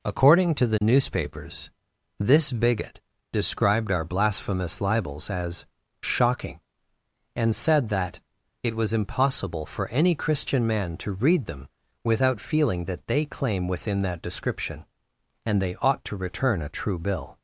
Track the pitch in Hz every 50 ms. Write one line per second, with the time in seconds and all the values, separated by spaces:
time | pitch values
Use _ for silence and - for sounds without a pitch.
0 | _ 107 - - 131 139 165 175 185 175 160 - 127 113 110 104 104 110 123 139
1 | - - - 87 76 73 - 80 78 78 - - - - _ _ _ _ _ _
2 | _ _ _ _ 101 101 139 160 151 - 123 110 113 120 120 104 - - - -
3 | _ _ _ _ _ _ - 107 101 - - - 113 101 104 113 110 101 95 85
4 | 82 82 90 92 104 107 104 - - - 95 92 90 87 - - 104 98 110 117
5 | 92 73 71 76 - - 98 90 87 87 87 - - _ _ _ _ _ _ _
6 | - - - - 123 120 123 - - - 73 - _ _ _ _ _ _ _ _
7 | _ _ _ _ _ _ _ 123 117 117 107 - - 156 160 151 127 107 107 95
8 | 92 92 - - _ _ _ _ _ _ _ _ - 117 113 110 110 104 113 110
9 | 101 - - - 131 139 - - - 90 82 80 78 - - - 98 - 110 131
10 | 170 180 165 - - - 156 - - - - 127 117 113 110 107 98 87 82 -
11 | - 104 95 95 110 151 180 165 110 - 73 69 71 - _ _ _ _ _ _
12 | _ 117 113 101 131 131 127 101 - - 147 156 151 117 92 87 87 90 90 -
13 | _ - 113 147 156 147 - - 143 120 104 92 90 90 92 87 - 107 101 98
14 | 98 92 87 80 - 87 - - - 127 113 - - - 78 76 - _ _ _
15 | _ _ _ _ _ _ _ _ _ 113 104 98 92 90 90 - - 131 135 -
16 | _ - 104 95 92 90 - - 135 131 107 85 76 73 - - - 110 95 85
17 | 82 98 95 78 67 - - _